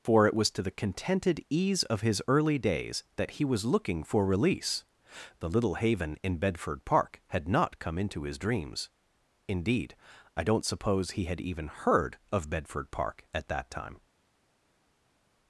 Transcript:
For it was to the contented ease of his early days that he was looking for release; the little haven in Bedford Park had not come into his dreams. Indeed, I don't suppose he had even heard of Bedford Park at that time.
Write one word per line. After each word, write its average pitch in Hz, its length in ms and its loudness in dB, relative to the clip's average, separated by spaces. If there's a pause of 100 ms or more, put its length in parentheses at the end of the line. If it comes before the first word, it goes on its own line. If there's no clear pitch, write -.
For 110 220 8
it 107 80 4
was 107 180 2
to 104 120 -4
the 95 80 -2
contented 175 760 -2
ease 185 340 2
of 104 180 0
his 110 260 2
early 151 300 4
days 76 460 -2 (140)
that 98 140 -2
he - 140 -2
was 113 200 0
looking 113 380 0
for 101 220 2
release; 101 580 0 (580)
the 85 80 -4
little 101 260 2
haven 87 480 0
in 92 160 -2
Bedford 82 460 -4
Park - 420 0
had 80 200 -4
not 135 300 0
come 85 220 -4
into 95 240 -4
his 71 160 -8
dreams. 87 500 -4 (580)
Indeed, 92 480 -2 (400)
I - 80 -2
don't 110 220 2
suppose 95 480 0
he 87 140 -2
had 85 160 -4
even 80 260 -6
heard 101 500 0 (140)
of 78 180 -2
Bedford 76 420 -6
Park - 420 -6
at 80 160 -6
that 71 200 -4
time. - 300 -12 (1500)